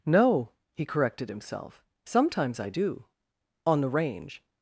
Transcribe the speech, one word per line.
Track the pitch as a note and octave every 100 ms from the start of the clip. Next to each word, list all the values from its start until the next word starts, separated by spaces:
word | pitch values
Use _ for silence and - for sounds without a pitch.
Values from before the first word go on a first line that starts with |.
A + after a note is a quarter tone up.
"No." | - F3 B3 E3+ A#2 _ _
He | -
corrected | D3+ D3+ B2 - A2
himself. | G#2 - G2+ - - _ _ -
"Sometimes | A#3 D#4 - C3+ A#2
I | G2+
do | E3+ G3 G#2+ - _ _ _ _ _ -
on | D3+
the | C3+
range." | C#3+ D#3+ F2+ - - _ _